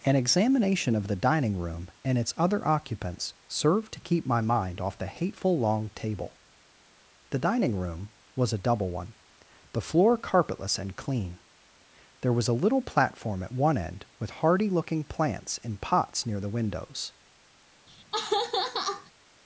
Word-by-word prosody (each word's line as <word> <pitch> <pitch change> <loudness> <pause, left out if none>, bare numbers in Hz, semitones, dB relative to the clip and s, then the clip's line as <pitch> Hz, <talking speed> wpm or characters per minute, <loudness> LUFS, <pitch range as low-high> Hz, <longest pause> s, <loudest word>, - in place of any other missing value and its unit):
An 135 0 +5
examination 185 - +4
of 105 -2 -1
the 105 - 0
dining 110 - +2
room 85 +1 -7
and 130 -1 +2
its 115 -1 0
other 180 +5 +1
occupants 115 - -2
served 215 +9 +2
to - - -9
keep 170 -3 0
my 120 -2 +2
mind 110 -6 0
off 95 +1 -4
the - - -5
hateful 175 - -1
long 110 -1 0
table. 105 -5 -6 0.9
The - - -1
dining - - +2
room 90 +1 -6 0.3
was 125 -2 +2
a 110 - 0
double 105 -2 +1
one, 90 0 -8 0.6
the - - -1
floor 205 +9 +5
carpetless 170 - +1
and 95 0 -7
clean. 100 -10 -4 0.8
There 125 -1 +3
was 120 -1 +2
a 120 - +3
little 210 - +3
platform 115 - 0
at 100 - -10
one 140 +3 +3
end 90 +2 -7
with 110 -4 -7
hardy 185 +7 +3
looking 160 -3 0
plants 155 +1 -2
in 110 -3 -7
pots - - +1
near 105 -4 -3
the 100 +1 -5
windows. 110 -1 -4
120 Hz, 150 wpm, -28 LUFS, 100-160 Hz, 0.9 s, An